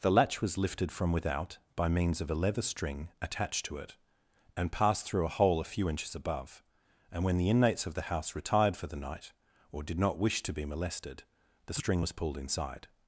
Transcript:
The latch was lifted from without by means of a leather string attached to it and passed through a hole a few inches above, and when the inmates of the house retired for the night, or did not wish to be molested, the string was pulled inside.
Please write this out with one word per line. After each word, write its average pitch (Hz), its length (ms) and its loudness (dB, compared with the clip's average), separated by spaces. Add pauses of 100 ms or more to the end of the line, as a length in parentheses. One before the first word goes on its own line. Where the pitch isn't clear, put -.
The 95 100 4
latch 117 300 4
was 104 160 -2
lifted 95 340 0
from 87 200 0
without 80 480 -2 (160)
by 85 120 2
means 85 340 4
of 78 100 -4
a 78 40 2
leather 98 280 0
string 73 460 -6 (120)
attached - 460 -4
to 76 100 -6
it - 200 -12 (600)
and 87 140 0
passed 104 340 2
through 90 200 0
a 78 80 -4
hole 92 260 4
a 78 120 -6
few 98 160 0
inches - 280 -4
above, 71 480 -8 (480)
and 90 120 -2
when 92 140 2
the 90 140 4
inmates 120 340 4
of 82 80 -6
the 87 160 -6
house 80 260 -4
retired 104 400 4
for - 120 -8
the 73 80 -8
night, 69 360 -10 (400)
or 73 120 -6
did 82 160 -4
not 95 180 2
wish 104 260 0
to - 100 -6
be 76 120 -4
molested, 76 580 -6 (440)
the - 80 -6
string 90 260 2
was 85 140 0
pulled 73 260 -4
inside. 69 500 -6 (180)